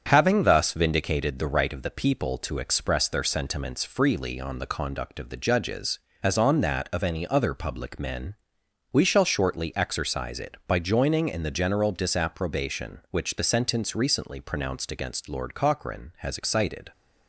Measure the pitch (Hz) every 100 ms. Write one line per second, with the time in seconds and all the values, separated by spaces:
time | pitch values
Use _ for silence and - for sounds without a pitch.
0 | - 143 160 208 117 78 - 80 82 78
1 | - 76 71 65 76 71 69 67 - -
2 | 135 135 67 64 - 69 64 - - 76
3 | - 71 69 80 67 73 65 64 - -
4 | 143 90 64 64 67 64 65 - 71 65
5 | 60 - 62 60 113 120 90 50 - -
6 | _ _ 98 110 117 156 82 65 - 87
7 | 92 80 - 285 107 65 71 62 - -
8 | 69 64 76 101 _ _ _ _ _ 131
9 | 127 - - - 92 - 82 - 90 -
10 | 73 - 60 62 - - - 92 85 113
11 | 143 160 165 85 78 71 92 101 107 90
12 | 92 87 82 - 90 76 69 - 58 -
13 | _ 87 - - - 117 123 117 104 -
14 | 135 - - 69 - 73 67 65 - 67
15 | 65 64 - 69 64 - 143 147 - 53
16 | 62 - 71 - - 110 101 - - _
17 | _ _